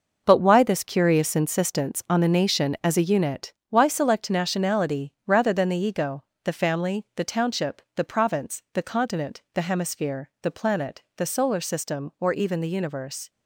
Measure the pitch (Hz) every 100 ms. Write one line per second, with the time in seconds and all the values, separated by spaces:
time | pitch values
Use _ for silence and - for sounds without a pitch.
0 | _ _ - 185 190 220 254 185 - 185
1 | 175 160 156 160 151 - 180 - 135 -
2 | - 175 170 175 196 - 143 - 170 165
3 | 170 202 151 135 - _ _ 220 294 -
4 | 277 220 - 185 180 196 190 214 165 143
5 | 143 _ - 202 240 190 185 180 208 190
6 | 147 139 _ _ - 165 170 165 180 202
7 | - - 170 233 240 - 147 - _ -
8 | - 226 226 - - - _ - - 226
9 | 247 175 143 - _ - 165 185 175 -
10 | 147 135 - _ 170 - 220 202 139 -
11 | _ - 175 - 262 190 - 165 - 147
12 | 143 _ 180 175 202 170 165 190 170 143
13 | 131 - - _